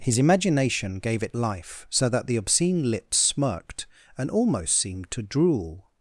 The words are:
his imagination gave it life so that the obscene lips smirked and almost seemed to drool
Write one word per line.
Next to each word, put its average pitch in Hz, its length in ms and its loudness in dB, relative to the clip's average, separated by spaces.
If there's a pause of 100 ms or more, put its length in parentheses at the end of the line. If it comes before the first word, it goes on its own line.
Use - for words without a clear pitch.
his 117 160 2
imagination 135 800 2
gave 113 240 -2
it 113 160 -6
life 107 540 -6
so - 220 2
that 120 160 0
the 120 100 0
obscene 165 540 0
lips - 260 -4
smirked - 680 -2 (280)
and 131 140 -4
almost 185 460 0
seemed 92 380 -4
to 117 100 -6
drool 104 640 0 (140)